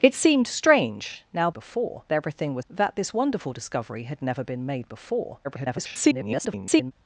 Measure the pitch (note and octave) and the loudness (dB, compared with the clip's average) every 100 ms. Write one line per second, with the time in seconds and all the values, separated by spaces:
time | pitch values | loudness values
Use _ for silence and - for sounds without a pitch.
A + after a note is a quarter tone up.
0 | C4 - E4 C#4+ A#3+ - D#4+ C#4+ A#2+ G#2 | 6 6 4 4 0 2 6 6 4 -4
1 | - - _ E3+ E3+ C#3+ - A#3 A#3+ - | -12 -14 _ -2 -2 -2 -8 -4 -4 -6
2 | - D#3 D3+ - D3+ B2+ - F#3 G3+ - | -2 -2 -2 -4 -4 -4 -8 -2 -2 -2
3 | F#3+ A3 C#4 A3+ C#3 - - C3 A2+ A2+ | -4 0 0 -2 -6 -8 -6 -6 -4 -10
4 | A#2+ D3 C3 B2+ B2+ B2+ B2+ C3+ A#2 A2 | -8 -4 -4 -4 -4 -6 -4 -6 -8 -16
5 | - A#3 - - C#3 - B2+ D3 - - | -4 -4 -4 -10 -10 -4 -4 -4 -8 2
6 | D4+ C3 - A#3 - G2+ F#2+ D#4+ C3 _ | 4 4 -2 -2 -4 -6 2 2 2 _